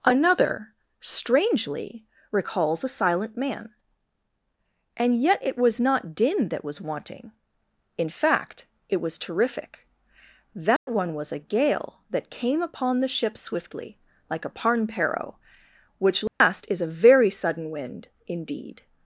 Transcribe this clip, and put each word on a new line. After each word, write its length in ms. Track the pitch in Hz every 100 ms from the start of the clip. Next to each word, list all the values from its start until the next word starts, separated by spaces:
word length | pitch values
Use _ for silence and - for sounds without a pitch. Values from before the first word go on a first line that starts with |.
Another, 680 | - 254 330 359 143 - 214 _ _ _
strangely, 1040 | - - - 262 427 330 - 143 - 233 _ _ _
recalls 520 | 208 - 196 151 165
a 60 | 262
silent 480 | - 190 175 220 220
man. 320 | 277 - 220 _ _ _ _ _ _ _ _ _ _ _ _ -
And 240 | 247 240
yet 180 | 294 392
it 140 | - 247
was 220 | 240 220
not 360 | 247 269 160
din 340 | 156 247 392 180
that 140 | 156
was 180 | 147 147
wanting; 500 | 151 147 - - 214 _ _ _ _ _ _ -
in 120 | 160
fact, 580 | - 311 277 - - - _ _
it 80 | 185
was 200 | 165 -
terrific. 680 | - 170 254 - - - _ _ _ _ - _ _
That 380 | 185 160 254 -
one 220 | 220 180
was 180 | 151 147
a 80 | 147
gale 600 | 151 214 285 208 - _ _
that 200 | - -
came 320 | - 240 302
upon 380 | 339 - 254 247
the 80 | 262
ship 300 | - 220 220
swiftly, 600 | - 170 - 143 - - _ _ _
like 140 | 160
a 60 | -
parnpero, 880 | - 226 233 220 220 156 - - - _ _ _ _ _ _
which 260 | 190 185
last 420 | 214 _ 196 202 -
is 120 | 180
a 60 | 165
very 420 | 160 226 269 214
sudden 400 | - 170 165 156
wind 400 | 156 127 - - _ -
indeed. 540 | 175 156 143 - - _ _